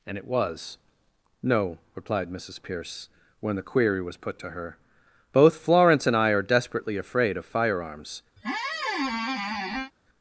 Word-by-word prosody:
And 100 -1 -7
it 100 - -12
was. 85 -10 -3 0.6
"No," 105 -9 +1 0.2
replied 95 -5 -4
Missus 90 -1 -11
Pierce, - - -10 0.3
when 105 -1 -3
the 95 - -6
query 110 -7 +1
was 90 -1 -9
put - - -9
to 90 - -11
her. 85 -1 -10 0.6
"Both 155 +4 +8
Florence 165 -2 +6
and 125 -3 +4
I 110 0 +4
are 100 -1 +3
desperately 120 -1 0
afraid 125 +6 0
of - - -7
firearms. 85 -10 -3
105 Hz, 135 wpm, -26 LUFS, 90-125 Hz, 0.6 s, Both